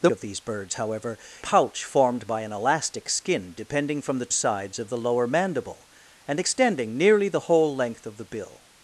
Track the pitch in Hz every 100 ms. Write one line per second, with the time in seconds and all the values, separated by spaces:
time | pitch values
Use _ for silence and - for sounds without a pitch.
0 | 170 110 110 98 - 104 95 - 110 110
1 | 120 107 - - - 196 123 - - 147
2 | 127 120 107 110 110 104 120 156 - 113
3 | - - - 156 90 85 110 143 143 147
4 | 139 131 123 - 131 101 98 110 107 120
5 | 120 120 120 156 190 139 98 - _ -
6 | - - - 147 185 - 254 156 110 120
7 | 190 208 202 160 - 165 156 135 120 113
8 | 113 104 110 113 87 62 _ _